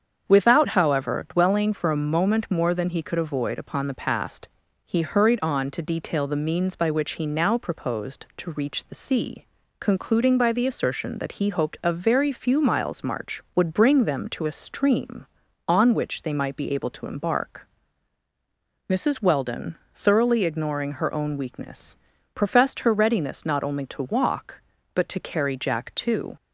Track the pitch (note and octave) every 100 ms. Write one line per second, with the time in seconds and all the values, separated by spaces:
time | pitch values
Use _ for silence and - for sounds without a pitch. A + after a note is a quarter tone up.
0 | _ _ _ G3 A#3 C4 C4 G3+ D#3+ C#3
1 | B2+ - - F3 F3+ G#3 G#3+ G#3 E3 D3
2 | D3 E3 F#3+ A3 - E3+ E3+ F3 F3 E3
3 | - E3 D#3 C#3 A2+ A#2+ - C#3+ C#3 C3
4 | - A2+ - - - _ _ _ _ F3
5 | D#3+ G3+ A3 A#3+ D#3+ C#3+ C3+ - D3+ E3
6 | - D#3+ C#3+ D3 D#3 E3+ F#3 - E3 D#3
7 | D3 - D#3 D3+ F3 A#3 - D#3+ C3+ A2+
8 | G#2+ - - - - D3+ C#3+ - - -
9 | - B3+ D3+ - _ _ _ _ - F#3+
10 | - A3+ B3+ B3+ A#3+ A#3 B3+ - B2+ -
11 | G#2 - - - G3+ F3+ D#3 - F3 E3+
12 | G3+ B3+ D4 B3+ - C#4 C#4+ C#3 D2+ -
13 | B2+ G2 - - _ - E3+ D#3 A#3 D4
14 | F3 C3+ - - D#3 - - - C#4+ F#3+
15 | - - D3 _ _ _ - F3+ A#3+ F3
16 | - - D#3+ D3 C#3 C3+ C#3+ C#3 B2 -
17 | - D3 E3+ - - - - _ _ _
18 | _ _ _ _ _ _ _ _ - F#3+
19 | D4 C#4 F#3+ C#3+ B2 A#2+ E3+ E3 _ _
20 | - G#3 A#3+ A#3 F3 D#3 D3+ C#3+ C#3+ C#3+
21 | D#3 D3+ D3+ C#3+ C3 - - - - -
22 | _ _ _ - G3+ B3 C4+ - A#3 G#3
23 | A3 A3 C#3+ - E3 C#3+ C#3+ C#3+ C#3 -
24 | B2+ A#3 C#4 D#2+ - - _ _ _ -
25 | F3 F3 - E3+ C#3 C3+ - A#2 - -
26 | - G#3 - - _